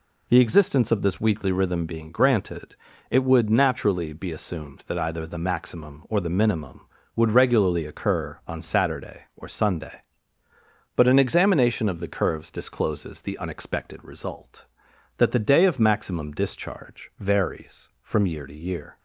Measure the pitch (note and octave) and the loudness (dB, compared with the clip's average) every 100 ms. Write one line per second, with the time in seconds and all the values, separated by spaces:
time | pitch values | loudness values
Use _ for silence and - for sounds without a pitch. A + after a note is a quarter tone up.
0 | _ _ _ B2 A#2 F3+ F#3+ C#3 A#2 G#2+ | _ _ _ 4 6 4 4 0 2 2
1 | G2+ - A2 G#2 F#2+ F#2 F#2 F2 E2 E2 | 0 0 0 0 0 0 0 0 -2 -6
2 | D#2 - C3+ A2+ - D2+ - - - - | -10 0 2 2 -2 -12 -12 -20 -20 -20
3 | _ C3 C3 C3 A2 A2+ C#3 B2 G#2+ F2+ | _ -2 4 4 4 4 2 2 0 0
4 | D#2 D#2 F#2 D#2 - E2 D2 - - F2 | -4 -6 -6 -6 -6 -6 -8 -14 -6 -2
5 | E2 E2 D#2+ E2+ F2+ F2 - E2+ D2+ C#2+ | -2 -4 -6 -4 -2 -2 -6 -12 -12 -14
6 | - G#2+ E2+ F2+ G#2+ E2+ C#2+ - - _ | -4 -2 0 2 2 0 -6 -14 -20 _
7 | _ - A2+ A2 B2+ A#2 F#2+ E2+ D2+ - | _ -2 2 4 4 4 2 0 -4 -4
8 | G#2+ F2 D2+ - - D#2+ - G#2 F2 D2+ | -2 0 -2 -10 -10 -8 -2 0 0 -4
9 | - - - - - - G#2+ F2 C2+ - | -10 -16 -20 -18 -14 0 0 0 -6 -16
10 | _ _ _ _ _ _ _ _ _ - | _ _ _ _ _ _ _ _ _ 2
11 | B2 C3+ C3 E3+ G3 F3 B2 - G#2+ E2+ | 4 6 4 2 4 4 2 2 -2 -2
12 | E2+ - G2 D#2+ - - - - E2 D2 | -8 -2 -2 0 -6 -10 -10 -4 -2 -2
13 | - - - G2 E2 - - D#2 - D#2 | -10 -10 -8 -6 -8 -8 -6 -6 -6 -16
14 | C#2 C#2+ F#2+ - - - _ _ _ _ | -14 -8 -8 -8 -18 -20 _ _ _ _
15 | _ _ A2+ A#2+ G#2+ C#3+ F#3+ - A2 G#2 | _ _ 2 2 4 4 4 4 2 2
16 | - E2+ D2+ D2 G2 - - - - - | -2 -4 -4 -2 -4 -4 -10 -12 -14 -18
17 | - _ G2 G2+ E2 - - - - _ | -20 _ 0 0 0 -6 -16 -20 -20 _
18 | _ G#2+ G2 D2+ C#2 D2+ F2 F2 - - | _ 0 2 -2 -8 -8 -4 -4 -6 -20